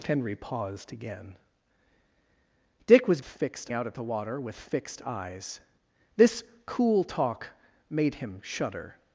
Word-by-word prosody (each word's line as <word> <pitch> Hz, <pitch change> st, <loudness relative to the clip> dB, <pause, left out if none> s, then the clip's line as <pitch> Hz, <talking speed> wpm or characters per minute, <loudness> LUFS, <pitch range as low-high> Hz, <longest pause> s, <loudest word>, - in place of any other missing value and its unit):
Henry 130 Hz, -9 st, 0 dB
paused 100 Hz, -2 st, -8 dB
again. 105 Hz, -4 st, -12 dB, 1.5 s
Dick 245 Hz, +2 st, +10 dB
was 175 Hz, -7 st, +3 dB
fixed 150 Hz, -3 st, -6 dB
out 120 Hz, 0 st, -2 dB
at 115 Hz, -, -8 dB
the 120 Hz, -, -8 dB
water 110 Hz, +3 st, -4 dB
with 110 Hz, -5 st, -8 dB
fixed -, -, -6 dB
eyes. 95 Hz, 0 st, -8 dB, 0.6 s
This 230 Hz, +1 st, +7 dB, 0.2 s
cool 225 Hz, -7 st, +3 dB
talk 115 Hz, -, -2 dB, 0.4 s
made 150 Hz, -2 st, +1 dB
him 110 Hz, -10 st, -10 dB
shudder. -, -, -6 dB
120 Hz, 125 wpm, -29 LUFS, 105-155 Hz, 1.5 s, Dick